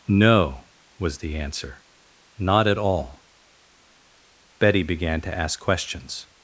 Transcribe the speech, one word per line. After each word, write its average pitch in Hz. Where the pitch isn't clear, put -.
"No," 101
was 82
the 78
answer, 71
"not 104
at 101
all." 95
Betty 101
began 80
to 82
ask 80
questions. -